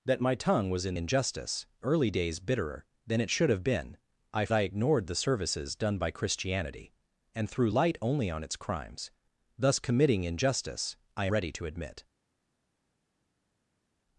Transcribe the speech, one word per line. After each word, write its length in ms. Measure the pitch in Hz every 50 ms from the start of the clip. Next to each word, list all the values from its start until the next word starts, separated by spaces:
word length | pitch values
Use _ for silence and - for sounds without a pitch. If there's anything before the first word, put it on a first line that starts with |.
| _
That 180 | 127 131 -
my 120 | 123 127 131
tongue 380 | - - 180 196 135 101 92
was 120 | 92 90 92
in 120 | 95 90
injustice 720 | 87 82 80 127 135 127 - - - 62 - - - - _ _ _ -
early 260 | 127 156 165 135 107
days 300 | 90 95 87 85 80 85
bitterer 480 | 90 98 131 117 87 76 67 65 - _ _ _ _
than 160 | - 113 113
it 80 | 117 -
should 220 | - - 175 143
have 120 | 110 92 90
been, 340 | 135 123 85 65 60 - _ _ _ _ _ _ _ -
I 140 | 107 104 -
I 80 | 113 110
ignored 480 | 101 92 92 104 113 139 156 123 95
the 80 | 78 87
services 580 | - - 139 135 104 90 78 - 82 71 69 -
done 240 | _ 110 107 104
by 140 | 92 85 82
Christianity 800 | - - 113 98 - - - 92 92 95 85 71 - - - - _ _ _ _ _ _ _ _ _
and 160 | 113 107 98
threw 220 | - - 123 107
light 280 | 98 127 160 175 165 -
only 280 | - 120 143 151 113 90
on 140 | 80 78 78
its 140 | 71 -
crimes, 540 | - - - 95 80 62 52 - - - - _ _ _ _ _ _ _ _ _
thus 220 | - 117 135 131 -
committing 460 | - - 120 123 151 143 117 95 90
injustice, 720 | 87 85 85 131 135 127 - - - 60 - - - - _ _ _ _
I 120 | - 101 95
ready 220 | 101 110 87 78
to 140 | - - 87
admit. 360 | 78 82 87 80 65 - - _ _ _ _ _ _ _ _ _ _ _ _ _ _ _ _ _ _ _ _ _ _ _ _ _ _ _ _ _ _ _ _ _ _ _ _ _ _ _ _ _ _ _